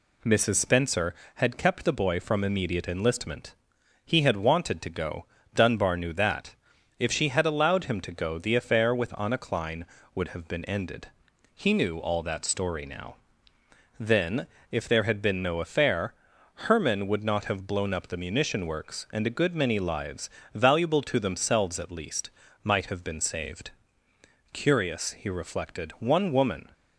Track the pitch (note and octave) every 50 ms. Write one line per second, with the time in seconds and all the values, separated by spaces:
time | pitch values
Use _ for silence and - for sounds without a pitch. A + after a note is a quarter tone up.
0 | _ _ _ _ _ A#2 A2 G#2 - - G2 - - - C3 B2+ C#3 C3+ - F2+
1 | E2 F2 - - - - _ - C3 B2 B2+ - - F3+ - - - F#3 C#3+ A#2
2 | G2 F#2 F2 F2 - - A2+ G2+ G2+ G2 G2+ G2 F#2 E2+ F2+ F2 - - F2 F#2
3 | G#2 A#2+ A#2+ - - - D2 - - - - _ _ _ _ _ _ _ _ _
4 | _ - E3 E3 D3 C#3 G#2+ G2+ F#2+ B2 D3+ F3+ E3 - F2 D#2+ - - E2+ -
5 | D#2+ D2+ D2+ - - _ _ _ _ _ - - A2+ A#2 A#2+ G2+ G#2 F#2 F2 F2
6 | F2 E2+ D#2+ F2+ G#2 G#2 D2+ - - - - _ _ _ _ _ _ _ _ _
7 | B2 A#2 - - D3+ D3 A#2+ D3+ D#3 D#3+ D3+ D3 D3+ E3 F#3 F#3+ - - A#2 F#2+
8 | - - F2 - F2 D#2+ D#2+ E2 - G#2+ A#2 A#2+ - - A#2+ A2+ A2+ A#2 B2+ B2
9 | A#2+ A2 - - G#2 G#2+ B2 B2+ - - - E2+ D#2+ D#2+ D#2+ E2 E2 _ - -
10 | - _ _ F#2+ F2 - - F#2 E2 - F2 E2+ - - G2 G2+ F#2 - - -
11 | - - _ _ _ _ _ _ _ _ _ - - G3 G#3+ G#3 C3 F2+ E2 D#2+
12 | - E2+ F2 E2+ D#2+ E2+ D#2 D#2 - - - - F#2+ F2+ E2+ D2+ D2 C#2 C2+ -
13 | - - - _ _ _ _ _ _ _ _ _ _ _ _ _ _ _ _ -
14 | A2 G#2+ A2+ G#2 F2 E2 G2+ C#3 - _ _ - _ _ - A#2 - - A#2+ A2+
15 | G2+ A2+ A2 G2+ G#2 G#2 F#2+ F#2 F#2 F2+ E2+ E2+ E2+ - - D#3 D3 C3 F#2+ E2
16 | F#2 A2+ _ _ _ _ _ _ _ _ _ - - - A3 A#3 F#3 B2+ G#2 G2
17 | G2+ G2 G#2 G#2 G#2+ A2 G#2+ G#2 - - G#2+ F#2+ F#2+ F#2+ G2+ G2 G2+ G2 F#2+ F2
18 | - - F2+ F2 F2+ F2+ G2 C3 D#3+ - - A2 F2+ D#2+ D#2 D2+ - - - -
19 | - _ - G#2+ G#2+ A2+ A#2+ - E3 F3+ F3 D#3+ C#3 B2 A2 G2+ F#2 E2+ D#2+ D2+
20 | C#2+ D2 C#2+ - - - - - - - - A2 G#2+ B2+ D3 E3 F3 E3 D#3 D3
21 | C3 - - A#2+ G#2 F#2+ F#2 - - - B2 A2 G2+ F2 E2+ - E2 - E2+ D#2+
22 | D#2 D#2+ - - - - _ _ - - - _ _ G#2 G2+ G2 F2+ - G2 F2
23 | F2 F#2 D#2+ D#2 - - - E2 D2 C2+ - - - - - _ _ _ _ _
24 | _ _ _ _ - _ _ _ _ _ - - - C#3+ D3 A#2+ F#2+ F2 D#2+ -
25 | - - - - - G#2 F#2 F2 D#2+ - - F#2+ D#2 - _ - D#2 E2 - -
26 | A#2 A#2 D3 F3+ G3+ F#3 C3 C3+ C3+ A#2+ D#2+ C#2 - - - _ _ _ _